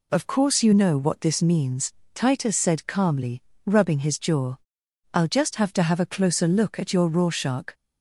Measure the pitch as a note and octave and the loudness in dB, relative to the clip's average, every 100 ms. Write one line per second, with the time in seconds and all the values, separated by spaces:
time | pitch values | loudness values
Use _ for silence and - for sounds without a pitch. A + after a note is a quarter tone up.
0 | _ F3 - - C#4 - A3 G3+ G3 C#3+ | _ -4 -2 0 0 2 4 4 4 2
1 | C#3+ - E3 - E3+ E3+ C3+ B2+ - - | -2 -2 -2 0 0 2 0 -4 -8 -12
2 | - - A#3+ C#4 A3+ - - D#3+ - G3 | -20 -2 0 0 -2 -2 0 -2 -4 -2
3 | F#3 C#3 B2 B2 _ - - G#3+ F#3 D3 | 0 0 -4 -8 _ -12 0 2 2 0
4 | D3+ - - D3+ B2+ C3 _ _ _ _ | -2 -4 -2 -2 -2 -8 _ _ _ _
5 | _ - E3 C4 D4+ - G3+ - E3 F3 | _ -2 0 0 -2 -2 -2 0 0 0
6 | F3 - F#3+ - E3+ F#3+ G#3 - G3 F#3 | -2 0 0 2 2 2 0 -4 -2 0
7 | F3 E3 F3 - C#3+ B2+ - - _ _ | 2 2 0 -2 -4 -6 -8 -20 _ _